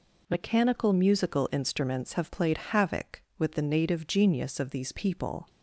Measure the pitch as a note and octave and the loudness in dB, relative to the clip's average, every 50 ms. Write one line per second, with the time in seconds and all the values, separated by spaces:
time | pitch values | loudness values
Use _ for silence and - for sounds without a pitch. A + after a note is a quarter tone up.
0 | _ _ _ _ _ _ F3+ F3 - - - A3+ A#3+ B3 A#3+ - - G#3+ F#3+ F3+ | _ _ _ _ _ _ -4 -4 -2 0 2 2 4 2 2 2 2 4 4 6
1 | F#3 G3 G3+ G3 - - - C#3+ C3 - - C#3+ C3 - - - C#3 B2+ C3 C3 | 6 4 4 4 2 0 2 0 0 2 0 -2 -2 -2 -2 -2 -2 -2 -2 -4
2 | B2+ - - - D#3+ - - - F3 D#3+ D#3 - - - - G#3+ G3+ - - - | -4 -4 -4 -4 -4 -4 -4 -2 0 0 0 -2 -4 -2 0 0 0 0 -2 -6
3 | - _ - - _ _ _ _ D#3+ D#3 - - D3 D3 D3+ D#3+ E3 E3 F3 D#3+ | -6 _ -16 -20 _ _ _ _ -4 -2 0 -2 -2 0 2 0 2 0 -2 -4
4 | D#3+ - - G3 G#3 G3+ E3 B2 B2+ C3+ - - C#3 C3 - C3 C3 - - - | -4 -2 2 4 4 4 4 2 -2 -6 -4 -6 -6 -4 -4 -6 -8 -8 -10 -4
5 | - - F3+ - - - - - - _ _ _ | -4 -4 -2 -2 -6 -6 -6 -8 -10 _ _ _